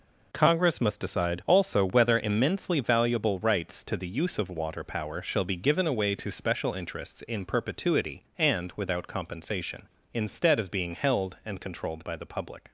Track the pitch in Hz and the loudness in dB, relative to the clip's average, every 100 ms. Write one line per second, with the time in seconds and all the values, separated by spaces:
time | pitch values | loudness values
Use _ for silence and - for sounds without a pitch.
0 | _ _ _ - 151 170 175 - 113 - | _ _ _ 4 4 6 2 4 0 0
1 | - 98 87 87 - 190 190 104 95 117 | -2 0 0 0 4 4 6 2 4 4
2 | 113 113 107 104 135 190 - 165 117 117 | 6 2 2 2 2 0 0 -2 2 2
3 | 120 117 107 95 110 98 80 - - 95 | 4 2 0 2 2 2 0 -10 -4 -4
4 | 90 107 175 - 92 82 80 80 78 87 | -2 -2 -2 -2 -2 -2 -4 -4 -6 -4
5 | 78 82 - - 92 87 117 156 175 117 | -4 -6 -2 -2 0 0 2 2 0 0
6 | 104 101 104 - 113 110 131 92 87 80 | 0 0 -4 -2 -2 0 -2 -4 -6 -8
7 | 71 - - 110 95 123 113 - 180 147 | -10 -12 -6 -6 -2 -2 -2 -4 0 0
8 | 80 69 _ - 156 95 90 - 92 90 | 0 -10 _ 0 0 2 -4 -4 -2 -2
9 | - 101 85 80 - 98 - - - _ | -2 -6 -4 -10 -4 -4 -4 -10 -16 _
10 | _ 120 107 - 170 139 95 95 87 85 | _ -2 -2 2 4 4 0 -4 -4 0
11 | 139 113 92 - 110 95 98 87 85 80 | 2 2 0 -6 -8 -6 -8 -6 -6 -6
12 | 85 82 82 - 87 - - | -6 -8 -6 -6 -6 -12 -16